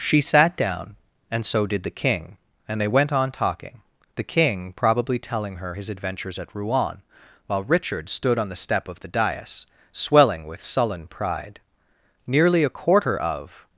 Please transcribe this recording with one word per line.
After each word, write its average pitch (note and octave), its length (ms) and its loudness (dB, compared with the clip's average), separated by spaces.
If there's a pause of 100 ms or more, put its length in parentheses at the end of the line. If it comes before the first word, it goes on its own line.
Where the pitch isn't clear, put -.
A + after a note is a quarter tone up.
She - 160 4
sat D3+ 380 4
down, F#2+ 380 -4 (340)
and A2+ 160 -2
so G#2+ 220 2
did G2 160 -2
the F#2+ 100 -4
King, F#2+ 460 -4 (280)
and G#2+ 140 -4
they G#2 60 2
went C#3 240 2
on C3+ 200 0
talking; - 520 -4 (320)
the A2+ 80 -4
King G2 500 0
probably A#2+ 460 2
telling G#2 380 -6
her F2+ 180 -6
his G2 160 -6
adventures F#2+ 500 -6
at F2 160 -10
Rouen, G#2 480 -2 (440)
while G2 180 0
Richard G#2 440 -2
stood A#2+ 300 0
on G#2+ 80 -2
the G2+ 160 -4
step - 240 -2
of F2+ 140 -12
the F#2+ 80 -14
dais, - 580 -4 (240)
swelling A2 540 4
with E2 180 -10
sullen G#2 460 -2
pride. E2+ 500 -6 (680)
Nearly E3 360 4
a C3+ 60 2
quarter E3 500 2
of D2+ 480 -6 (100)